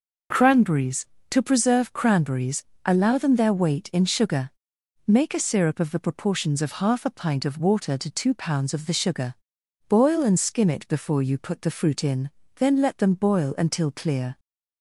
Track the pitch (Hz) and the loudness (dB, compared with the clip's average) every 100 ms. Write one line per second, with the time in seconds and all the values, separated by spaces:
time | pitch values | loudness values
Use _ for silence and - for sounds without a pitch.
0 | _ _ _ - 254 262 202 147 131 127 | _ _ _ 2 4 4 2 0 -2 -6
1 | - - _ 262 240 262 247 247 240 - | -10 -20 _ -2 0 0 2 0 0 -2
2 | 233 190 143 131 127 135 - - - 185 | 2 2 2 -2 -4 -6 -10 -8 0 2
3 | 208 269 285 240 220 190 175 143 - 180 | 2 2 2 2 2 2 0 0 -2 0
4 | 185 - 220 143 131 _ _ _ _ _ | 0 0 0 0 -4 _ _ _ _ _
5 | - 220 311 339 - 214 160 151 156 170 | 2 2 2 -4 -2 0 0 0 -4 -2
6 | 175 - 208 185 156 143 151 - 202 240 | -6 -4 -4 -2 -2 -2 -4 -2 -2 -2
7 | 277 - 165 139 143 151 170 208 - 135 | -4 -6 -4 -2 -4 -2 0 0 -2 -6
8 | 151 - 254 262 - 143 139 156 156 165 | -6 -4 -4 -4 -2 -2 -2 -4 -4 -2
9 | 190 151 127 - _ _ _ _ _ 214 | -2 -4 -6 -8 _ _ _ _ _ 4
10 | 269 330 254 175 - - 196 135 - 151 | 4 4 2 2 0 0 0 0 -4 -4
11 | - 143 131 135 - 170 170 - 170 135 | 0 -2 0 -2 -4 -6 -6 -2 -2 0
12 | 147 131 139 _ - _ 269 277 269 - | -2 -2 -6 _ -20 _ 0 2 0 2
13 | 196 180 202 196 139 - 165 - 156 - | 0 2 2 2 0 0 -2 0 -4 -2
14 | 165 135 127 - _ _ _ _ | -4 -4 -4 -10 _ _ _ _